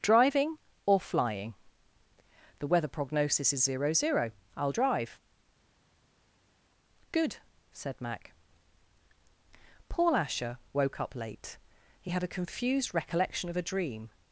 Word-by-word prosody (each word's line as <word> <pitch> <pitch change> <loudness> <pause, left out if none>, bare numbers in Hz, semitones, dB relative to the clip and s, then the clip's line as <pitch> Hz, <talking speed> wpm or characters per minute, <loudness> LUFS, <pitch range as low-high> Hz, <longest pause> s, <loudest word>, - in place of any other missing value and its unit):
"Driving 275 +8 +6 0.3
or 200 -1 +7
flying?" 110 - -1 1.0
"The - - -5
weather 165 +1 +3
prognosis 145 0 +2
is 135 -2 +3
zero 135 +3 +3
zero. 225 - +3 0.2
I'll 140 -1 0
drive." 260 - 0 1.9
"Good," 325 -3 +1 0.4
said - - -8
Mac. - - -7 1.6
Paul 340 -2 +3
Asher 125 -5 -1
woke 140 -1 0
up - - -4
late. 115 -4 -9 0.4
He 180 - -9
had 180 0 -1
a 180 - -4
confused 245 +6 -1
recollection 175 +1 0
of 175 - -6
a 180 - +1
dream. 145 -12 -3
170 Hz, 115 wpm, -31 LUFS, 135-225 Hz, 1.9 s, or